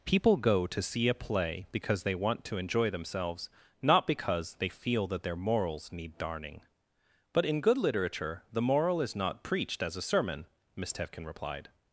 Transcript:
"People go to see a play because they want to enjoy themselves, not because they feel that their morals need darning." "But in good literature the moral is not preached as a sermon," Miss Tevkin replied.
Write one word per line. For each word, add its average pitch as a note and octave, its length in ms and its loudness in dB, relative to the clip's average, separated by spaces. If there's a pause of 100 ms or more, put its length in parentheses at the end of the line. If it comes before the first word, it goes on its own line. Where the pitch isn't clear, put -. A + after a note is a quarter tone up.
"People G3 300 6
go G#2+ 300 4
to G2 160 -4
see A#2 260 0
a B2 60 4
play F2 580 -2
because G#2+ 320 0
they G2 120 0
want G2+ 280 0
to - 140 -4
enjoy G#2+ 320 0
themselves, F2 600 -4 (320)
not D3+ 260 4
because F2+ 520 -2
they F#2+ 100 0
feel A2+ 380 0
that F2 180 -4
their F2 100 -2
morals F#2 560 -2
need E2 260 -10
darning." D#2 460 -6 (720)
"But F3 120 2
in D#3 160 0
good A3 160 4
literature F#2 760 0
the A2+ 80 0
moral D#3 400 2
is B2 160 -4
not - 260 -2
preached - 400 -4
as F2 140 -4
a F2+ 100 -6
sermon," F2 380 0 (320)
Miss F#2 160 -6
Tevkin E2 340 -8
replied. D2 400 -8 (260)